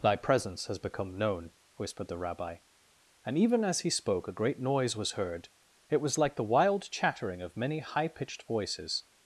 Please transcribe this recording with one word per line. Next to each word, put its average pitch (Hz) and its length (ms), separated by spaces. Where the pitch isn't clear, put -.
"Thy 104 140
presence 110 500
has 98 140
become 95 400
known," 92 320
whispered 101 320
the 85 100
rabbi, 87 400
and 123 140
even 226 260
as 185 180
he 170 100
spoke 95 360
a 95 60
great 113 260
noise 127 360
was 104 160
heard. 87 380
It 147 100
was 147 160
like 147 200
the 110 120
wild 190 400
chattering 101 520
of 90 140
many 139 240
high 151 280
pitched - 400
voices. - 560